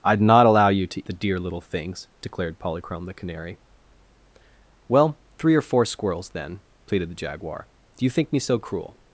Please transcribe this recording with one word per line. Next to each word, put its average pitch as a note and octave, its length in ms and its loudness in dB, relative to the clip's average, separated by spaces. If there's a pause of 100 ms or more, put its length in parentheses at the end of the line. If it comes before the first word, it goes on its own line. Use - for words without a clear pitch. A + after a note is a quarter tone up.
I'd G2+ 180 2
not A2+ 240 8
allow G#2+ 240 6
you G2 180 0
to - 220 -12
the - 80 -12
dear F#2+ 260 -2
little F2 220 -8
things," F2+ 480 -10 (120)
declared E2 380 -8
Polychrome F2 480 -8
the F2+ 80 -14
Canary. E2+ 440 -12 (1300)
"Well, D3 300 2 (180)
three D#3+ 180 2
or C#3+ 80 4
four B2 220 2
squirrels, F2+ 460 -6
then," F2+ 300 -10 (260)
pleaded F2 220 -2
the E2+ 60 -12
Jaguar. D#2 520 -10 (300)
"Do B2+ 80 -2
you C3 40 2
think D3+ 220 -2
me C#3+ 80 0
so B2 200 -2
cruel?" - 360 -8 (180)